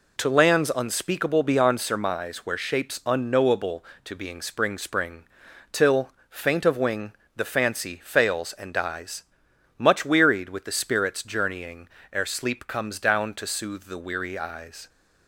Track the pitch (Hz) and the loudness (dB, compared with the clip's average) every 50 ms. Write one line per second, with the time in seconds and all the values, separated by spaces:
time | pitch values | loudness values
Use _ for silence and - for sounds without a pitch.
0 | _ _ _ - - 139 131 143 156 170 170 165 156 127 123 127 120 117 - - | _ _ _ -4 -2 4 6 8 8 8 6 4 4 0 0 -2 -2 -2 -4 -4
1 | - - 185 170 - 156 156 156 143 139 135 135 127 127 123 117 - - 110 104 | -2 -2 -2 -2 0 2 2 2 4 4 4 4 6 4 4 2 -2 -4 -2 -2
2 | 104 95 90 85 87 87 85 - - - 87 - - - 139 135 131 - - - | 0 -2 -2 -2 -6 -8 -10 -10 -6 -6 -4 -4 -2 -2 -2 -2 -2 -4 -10 -6
3 | _ 117 127 131 123 120 123 131 135 127 117 101 101 92 85 85 _ - - - | _ 0 0 0 0 2 4 4 6 6 4 2 0 -4 -6 -6 _ -18 -20 -20
4 | _ - 98 92 98 87 85 87 - - - - 110 104 101 92 - - - 98 | _ -14 -12 -10 -10 -10 -10 -10 -10 -10 -2 -2 -2 -2 -2 -6 -10 -4 -4 -4
5 | 87 85 85 82 85 _ _ _ - - - - - _ - - 156 143 135 131 | -4 -4 -8 -18 _ _ _ _ -20 -20 -20 -20 -18 _ 2 4 6 6 6 2
6 | 131 - _ _ _ _ - - - 139 147 165 - 170 135 123 131 120 110 107 | 0 -4 _ _ _ _ -18 -2 -2 0 0 4 2 2 2 2 0 0 0 -2
7 | 104 104 _ _ _ _ _ - 110 - - 135 127 117 110 - - 92 87 85 | -8 -12 _ _ _ _ _ -8 -8 -2 0 2 2 2 0 -2 -8 -10 -10 -14
8 | - - - 143 117 104 90 85 85 - - - 101 95 87 92 87 85 80 82 | -16 2 4 4 4 4 2 -2 -4 -8 -12 -12 -14 -6 -4 -4 -4 -4 -6 -8
9 | 85 - - - _ _ _ _ _ _ _ _ _ _ _ - 117 151 175 - | -12 -12 -14 -14 _ _ _ _ _ _ _ _ _ _ _ 4 4 4 4 4
10 | - 143 156 160 160 151 113 95 90 90 92 98 _ - 98 - - - 127 107 | 0 2 4 6 6 4 4 0 -4 -8 -10 -10 _ -6 -6 -6 -2 0 0 0
11 | 98 92 - - - 101 104 107 101 95 92 90 87 85 85 85 87 _ _ - | 0 -2 -4 -8 -12 -6 -4 -4 -2 -2 -4 -8 -12 -12 -14 -16 -20 _ _ -20
12 | - _ - 98 95 - - - - 123 120 - - - - 117 110 107 98 - | -20 _ -6 -4 -4 -4 -6 -4 -4 -4 -4 -6 -10 -8 -6 -6 -6 -6 -8 0
13 | - 110 107 107 107 110 104 - 107 - - - 110 104 101 98 92 95 92 87 | 2 2 2 2 0 -4 -6 -10 -8 -6 -6 -6 -6 -8 -8 -10 -10 -12 -12 -10
14 | 85 92 90 92 92 90 92 92 82 85 85 82 82 82 - - - _ _ _ | -8 -6 -4 -4 -4 -6 -6 -8 -8 -8 -10 -12 -14 -16 -16 -18 -20 _ _ _
15 | _ _ _ _ _ | _ _ _ _ _